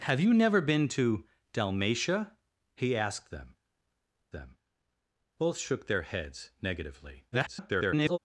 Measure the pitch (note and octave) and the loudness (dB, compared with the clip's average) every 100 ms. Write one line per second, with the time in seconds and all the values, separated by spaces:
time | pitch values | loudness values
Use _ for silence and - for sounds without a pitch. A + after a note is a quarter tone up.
0 | - C3 G3+ A3+ A3+ G#3 D3 D3+ C#3+ - | 0 2 6 6 6 4 2 2 2 2
1 | A#2+ G#2+ - _ _ - G2+ G2 G2+ A#2+ | 2 0 -6 _ _ -2 -2 0 0 0
2 | - G3 G#3 _ _ _ _ - B2+ A#2 | 0 -2 -4 _ _ _ _ -4 -2 0
3 | G#2 - _ D2+ C2 - _ _ _ _ | -2 -6 _ -14 -14 -20 _ _ _ _
4 | _ _ _ D2+ C2 - _ _ _ _ | _ _ _ -14 -14 -20 _ _ _ _
5 | _ _ _ _ E3 E3 - C3 - G2 | _ _ _ _ -2 -2 -4 -4 0 -2
6 | D#2 F#2+ D2+ - - _ F#2+ E2+ D2+ - | -2 -8 -8 -14 -18 _ -6 -6 -8 -14
7 | - - _ B2 - - - F#2+ F#2+ D3+ | -20 -20 _ -4 -4 -8 -4 0 2 2
8 | D#3 F3 | 0 0